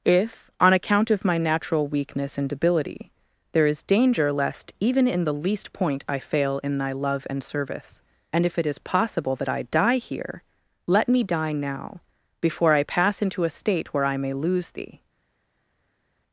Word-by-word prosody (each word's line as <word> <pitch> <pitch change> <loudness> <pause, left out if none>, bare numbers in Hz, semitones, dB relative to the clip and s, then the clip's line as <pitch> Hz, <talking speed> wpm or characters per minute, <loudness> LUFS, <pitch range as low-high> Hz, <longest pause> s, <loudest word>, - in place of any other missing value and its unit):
If, 200 +6 +2
on 185 +1 +8
account 205 +4 +3
of 210 -2 +1
my 175 -3 +3
natural 160 -1 0
weakness 140 -1 -4
and 140 -1 -1
debility, 160 +2 -1 0.4
there 155 -2 +4
is 150 0 -1
danger 205 - +3
lest 140 -1 -3
even 255 +5 +3
in 180 -8 0
the 150 - 0
least 185 +8 -3
point 145 -8 -2
I 140 - -1
fail 140 0 -1
in 140 0 -2
thy 135 0 -2
love 140 0 -3
and 135 0 -4
service, 145 0 -6 0.3
and 170 +1 +3
if 175 0 -1
it 170 - +1
is 145 -2 -2
possible 185 -9 -1
that 135 0 -4
I - - -2
die 230 - +3
here, 245 - -8 0.5
let 200 +5 +4
me 250 0 +4
die 160 -5 -1
now, 145 +5 -6 0.4
before 165 -1 +3
I 145 - +5
pass 180 +8 +1
into 190 -3 -1
a 165 - 0
state 185 +1 -2
where 140 -1 +1
I 140 0 0
may 135 0 -3
lose 175 +6 -2
Thee. - - -12
160 Hz, 180 wpm, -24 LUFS, 140-185 Hz, 0.5 s, on